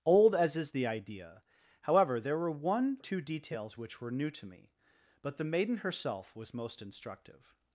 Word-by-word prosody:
Old 200 +6 +10
as 170 -5 +4
is 160 -3 -3
the 130 -4 0
idea, 100 -6 -8 0.4
however, 180 -12 +5
there 140 +5 -1
were 170 0 0
one 210 - +1
two 190 -8 -4
details 145 -9 -7
which 115 +1 -11
were 120 0 -7
new 145 +4 -2
to 120 - -12
me. 90 -2 -20 0.5
But 140 0 -6
the 160 - -2
maiden 190 +10 +1
herself 180 - -4
was 110 +1 -12
most 115 -1 -8
instructive." 100 -2 -14
150 Hz, 180 wpm, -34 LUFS, 115-175 Hz, 0.5 s, Old